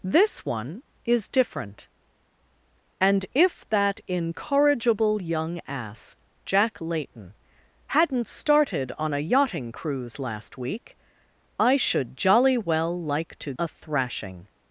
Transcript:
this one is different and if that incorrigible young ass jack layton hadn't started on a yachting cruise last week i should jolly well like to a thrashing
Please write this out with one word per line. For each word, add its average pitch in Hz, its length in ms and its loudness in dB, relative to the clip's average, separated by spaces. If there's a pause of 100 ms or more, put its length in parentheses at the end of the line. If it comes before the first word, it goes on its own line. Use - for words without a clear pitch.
this 302 420 2
one 131 380 -4 (220)
is 233 240 2
different 127 580 -2 (1120)
and 196 340 4
if 339 360 2
that 202 380 0
incorrigible 220 1120 2
young 165 460 -2
ass 117 480 -8 (300)
jack 208 360 0
layton 156 540 -6 (520)
hadn't 269 400 0
started 240 720 2
on 151 160 -2
a 143 60 0
yachting 160 520 0
cruise 127 460 -6
last 113 400 -6
week 131 400 -6 (600)
i 247 160 4
should 131 420 0
jolly 247 400 4
well 170 420 0
like 156 400 -4
to 139 200 -6
a 170 80 0
thrashing 120 840 -4 (220)